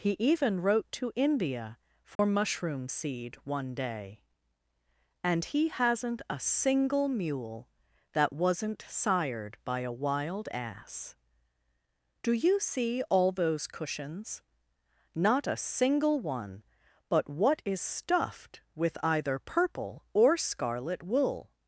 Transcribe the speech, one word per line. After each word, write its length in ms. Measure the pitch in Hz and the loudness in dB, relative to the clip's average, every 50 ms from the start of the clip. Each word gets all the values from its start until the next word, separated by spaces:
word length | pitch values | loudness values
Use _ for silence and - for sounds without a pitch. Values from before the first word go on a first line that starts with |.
He 140 | - 202 202 | 2 0 0
even 460 | - 220 269 330 - 294 226 196 180 175 | 2 2 2 4 4 2 0 2 2 2
wrote 280 | 196 208 220 - _ - | 4 2 2 0 _ -6
to 180 | - 262 240 - | -4 -4 -4 0
India 640 | 240 269 294 302 254 190 139 127 120 113 110 117 _ _ _ _ _ _ | 2 2 2 2 2 0 0 -2 -4 -6 -8 -10 _ _ _ _ _ _
for 200 | - - - 208 | -10 -2 0 2
mushroom 640 | 208 202 202 208 - - - - 165 147 135 127 | 2 4 2 2 0 -2 -4 -4 -4 -4 -4 -6
seed 480 | 123 - - - 147 131 120 120 120 - - _ | -8 -8 -6 -6 -6 -6 -6 -8 -10 -12 -12 _
one 320 | 139 143 143 135 131 127 | -6 -4 -4 -4 -4 -4
day, 480 | 127 131 123 113 107 101 98 104 _ _ _ _ _ _ _ _ _ _ _ _ _ _ _ _ _ _ _ _ _ - | -4 -4 -4 -4 -6 -8 -10 -14 _ _ _ _ _ _ _ _ _ _ _ _ _ _ _ _ _ _ _ _ _ 0
and 180 | 180 175 165 170 | 2 2 2 0
he 240 | - - 294 311 | 0 0 2 2
hasn't 540 | 320 - - 247 240 233 226 - 240 240 226 - - | 0 2 2 2 2 2 0 -2 -6 -6 -6 -6 -8
a 100 | 202 - | -8 -4
single 720 | - - - - - 269 269 269 269 262 285 285 285 277 | -2 -2 -2 0 2 2 4 4 2 2 2 0 0 0
mule 580 | 262 220 175 156 143 131 120 113 113 113 123 _ _ _ _ _ _ _ _ _ _ | 0 0 0 0 -2 -2 -4 -6 -8 -10 -12 _ _ _ _ _ _ _ _ _ _
that 180 | 156 147 - | 2 2 2
wasn't 540 | - 151 175 180 180 - 220 214 214 - - | 2 2 2 2 2 2 -2 -6 -6 -8 -12
sired 680 | - - - - 220 190 180 160 139 120 113 104 104 - _ _ | -10 -8 -2 0 2 2 2 2 0 -2 -4 -6 -8 -10 _ _
by 160 | 135 123 127 | -4 -2 -2
a 100 | 127 123 | -2 -4
wild 560 | 120 123 139 143 139 143 143 160 185 208 214 - - | -4 -2 0 0 0 0 -2 -4 -6 -6 -8 -6 -6
ass. 640 | 123 120 113 98 - - - - - - - - _ _ _ _ _ _ _ _ _ _ _ _ _ _ _ _ _ _ _ _ _ - | -6 -6 -6 -8 -12 -16 -14 -14 -14 -14 -14 -18 _ _ _ _ _ _ _ _ _ _ _ _ _ _ _ _ _ _ _ _ _ 0
Do 80 | 240 | 0
you 300 | 233 226 269 349 392 403 | 0 4 4 4 2 2
see 420 | - - - 262 240 233 240 254 - _ | 0 -4 -2 -2 -2 -2 -2 -4 0 _
all 240 | - 185 180 185 185 | 4 4 4 4 2
those 340 | 190 175 160 156 151 - | 2 0 0 0 -2 -4
cushions? 760 | - - - 156 - - - 143 147 160 190 220 - - - _ _ _ _ _ _ _ _ _ _ _ _ _ _ _ | -10 -8 -8 -8 -6 -6 -8 -8 -8 -8 -10 -10 -10 -14 -14 _ _ _ _ _ _ _ _ _ _ _ _ _ _ _
Not 320 | 160 175 208 240 285 - | 2 4 4 4 4 2
a 100 | - 113 | 0 -2
single 640 | - - - - - 247 262 285 294 294 302 302 277 | -2 -4 -8 0 2 2 4 4 4 4 4 2 2
one 420 | 202 160 131 123 104 101 95 104 - _ _ _ _ _ _ _ _ _ | 0 -2 -2 -2 -4 -6 -10 -12 -16 _ _ _ _ _ _ _ _ _
but 200 | 175 156 - - | 2 2 2 2
what 320 | 147 147 196 262 311 - _ | -2 2 2 2 2 2 _
is 160 | 202 196 185 | -4 -4 -4
stuffed 800 | - - - - - - 349 349 - 113 - - - - - - _ _ _ | -6 -8 -10 -10 -2 0 2 2 2 -2 -6 -14 -20 -20 -20 -20 _ _ _
with 220 | 151 165 165 - - - | 0 0 0 0 0 0
either 340 | 160 160 156 147 143 135 | 0 0 2 0 0 -2
purple 680 | 131 _ - - 339 359 349 _ - 110 98 104 143 _ _ _ | -4 _ -2 0 2 2 2 _ -6 -6 -6 -8 -12 _ _ _
or 240 | 208 226 269 339 | 6 6 6 6
scarlet 680 | 330 - - - - 139 120 117 123 123 156 180 - - | 2 -2 -6 -4 -2 -2 -2 -2 -2 -4 -6 -6 -6 -4
wool! 480 | 180 220 277 285 175 101 82 - _ _ _ _ | -2 0 2 2 2 -2 -4 -10 _ _ _ _